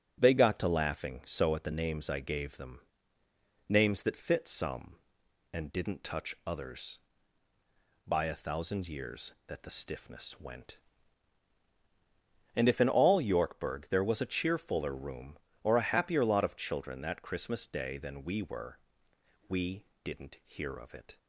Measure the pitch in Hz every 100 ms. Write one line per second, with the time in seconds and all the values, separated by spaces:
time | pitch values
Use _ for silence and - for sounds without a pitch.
0 | _ - 123 131 117 - 90 80 76 76
1 | 71 64 - - 85 78 - 76 82 78
2 | - 71 69 76 71 - 65 62 _ _
3 | _ _ _ _ _ _ - 107 107 98
4 | - - - 165 - - 80 64 - -
5 | _ _ _ _ _ 85 76 92 87 95
6 | - 80 - - - 80 65 62 - -
7 | _ _ _ _ _ _ _ _ _ _
8 | - 80 80 73 80 78 87 101 85 73
9 | 62 60 - - - 73 - - - 76
10 | - - - - 78 62 - - _ _
11 | _ _ _ _ _ _ _ _ _ _
12 | _ _ _ _ _ - 120 - 123 -
13 | 151 196 113 90 85 - 71 69 - 95
14 | 101 113 127 - 160 165 - 87 71 67
15 | 69 64 65 - _ _ 104 120 107 -
16 | 175 160 113 101 90 - - 71 67 65
17 | 76 87 - 85 - 117 - 76 65 69
18 | 71 69 71 104 95 60 58 - _ _
19 | _ _ _ _ _ 92 90 98 _ _
20 | - 73 71 - _ - 73 65 58 62
21 | - -